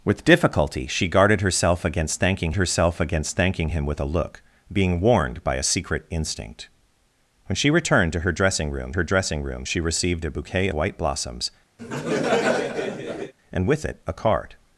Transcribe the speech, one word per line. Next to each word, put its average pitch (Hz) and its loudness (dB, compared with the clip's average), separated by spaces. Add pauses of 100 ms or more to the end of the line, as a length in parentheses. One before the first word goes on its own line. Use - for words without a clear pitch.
With - 0
difficulty 87 4
she - -2
guarded 98 6
herself 87 2
against 82 -2
thanking 90 0
herself 87 0
against 78 -2
thanking 87 0
him 78 -2
with 73 -2
a 71 -2
look, 76 -4 (280)
being 92 2
warned 90 2
by 67 0
a 69 -4
secret - -2
instinct. 69 -6 (800)
When - -2
she - 2
returned 131 4
to 87 -2
her 87 0
dressing 90 0
room 67 -8
her 85 0
dressing 85 0
room 64 -6
she - -2
received 82 0
a 78 -4
bouquet 92 -2
white 78 -2
blossoms, 71 -4 (2000)
and 92 0
with 151 2
it - -8
a 90 -6
card. - -2 (220)